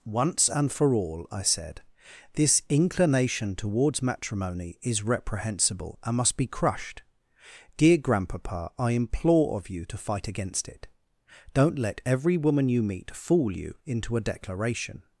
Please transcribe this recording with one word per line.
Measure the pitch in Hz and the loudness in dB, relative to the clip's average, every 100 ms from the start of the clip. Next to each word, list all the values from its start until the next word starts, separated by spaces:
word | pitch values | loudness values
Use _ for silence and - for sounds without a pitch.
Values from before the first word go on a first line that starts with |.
"Once | 113 107 147 - - | -4 0 0 2 0
and | 143 143 | 2 0
for | - 143 | 2 4
all," | 117 85 82 - | 4 0 -6 -8
I | 98 | -2
said, | 92 - 80 - - _ - - - | 0 -2 -4 -14 -18 _ -20 -20 -8
"this | - 151 - - | 0 2 2 2
inclination | 147 175 - 139 131 127 - 104 | 2 2 2 2 4 2 -2 -4
towards | 92 104 107 147 - | -4 -2 0 0 0
matrimony | 127 - - 104 92 90 87 - | -4 -4 -6 -4 -4 -6 -8 -8
is | 123 107 | -4 -2
reprehensible | 104 120 - 104 107 98 - 92 85 - | 0 -2 -2 -4 -4 0 0 0 -10 -8
and | - 120 | -4 0
must | 120 - | 0 0
be | 127 | -4
crushed, | - 160 - - - _ _ _ _ - - - - | 0 0 0 -10 -16 _ _ _ _ -20 -20 -20 4
dear | 156 170 | 6 6
grandpapa. | 131 104 92 87 - 87 85 - | 4 0 0 -6 -6 -8 -8 -2
I | 120 | 0
implore | 120 117 - 160 165 151 104 | 0 0 2 6 6 4 -2
of | - | -6
you | 90 | -10
to | - 107 | -8 -8
fight | - 101 - | -4 -4 -4
against | 98 95 - - | -6 -4 -6 -8
it. | - - _ _ _ _ - - | -14 -20 _ _ _ _ -20 -2
Don't | 139 151 139 | 4 4 4
let | 107 - | -4 -2
every | 127 131 160 180 | 0 2 2 2
woman | 151 143 135 | 4 4 4
you | 120 | 2
meet | 107 92 - | 0 -4 -10
fool | - - 170 117 | -16 2 2 4
you | 87 80 - | -2 -8 -12
into | - 117 104 113 | -6 -4 -2 -2
a | |
declaration. | 104 - - 92 113 117 - 98 _ _ | -2 -8 -8 -4 -2 -4 -8 -12 _ _